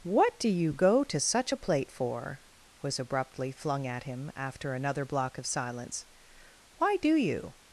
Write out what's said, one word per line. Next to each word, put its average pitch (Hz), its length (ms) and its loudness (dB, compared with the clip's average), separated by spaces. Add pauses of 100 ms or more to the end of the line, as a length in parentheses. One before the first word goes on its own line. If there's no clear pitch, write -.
"What 285 360 4
do 233 100 2
you 170 240 2
go 190 300 6
to - 160 -2
such - 340 0
a 262 60 -2
plate 147 340 0
for?" 123 480 -4 (420)
was 139 180 -4
abruptly 131 520 -4
flung 139 340 -4
at 123 180 -6
him 131 320 -8
after 135 380 -6
another 139 320 -2
block 131 320 -2
of 135 80 -10
silence. 123 600 -6 (720)
"Why 392 240 2
do 311 140 4
you?" 185 400 0 (180)